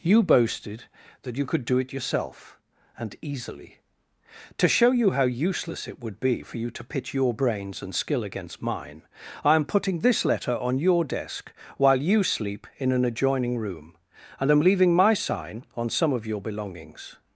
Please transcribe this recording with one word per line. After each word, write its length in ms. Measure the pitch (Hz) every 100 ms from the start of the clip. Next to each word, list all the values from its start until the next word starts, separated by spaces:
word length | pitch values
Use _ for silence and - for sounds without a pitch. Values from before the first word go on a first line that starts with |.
You 200 | 165 220
boasted 600 | 175 135 117 - 107 110 - _ - -
that 160 | 127 120
you 80 |
could 180 | 135 151
do 140 | 120 127
it 160 | 131
yourself, 640 | 135 - 135 71 - - - _ _ _ -
and 180 | 113 -
easily. 600 | 147 139 - 73 - - _ _ _ _ _ - - -
To 100 | 170
show 220 | - 240
you 220 | 254 220
how 140 | 131
useless 640 | 131 120 175 185 - - -
it 120 | -
would 200 | 117 95
be 220 | 131 98
for 160 | 73 117
you 140 | 117
to 120 | -
pit 300 | - 143 -
your 220 | 139 131
brains 480 | 110 131 104 101 95
and 100 | 92
skill 300 | 90 - 139
against 400 | 104 98 87 -
mine, 400 | 117 98 71 78 _ - - -
I 100 | 147
am 100 | 156
putting 340 | 147 202 196 175
this 260 | 220 -
letter 320 | 151 113 - 117
on 220 | 123 131
your 260 | 175 175
desk 480 | 147 98 80 - - - - -
while 240 | 135 135
you 220 | 151 214
sleep 420 | 190 - 104 104 - _
in 140 | 127
an 140 | 127
adjoining 540 | 123 117 135 135 120 120
room, 360 | 107 82 80 _ _ - - -
and 100 | 139
am 120 | 151
leaving 340 | 170 190 180
my 180 | 175 202
sign 520 | 214 - 98 78 107 -
on 160 | - 117
some 220 | - 160
of 120 | 127
your 160 | 107 107
belongings. 760 | 104 104 101 85 78 78 - - _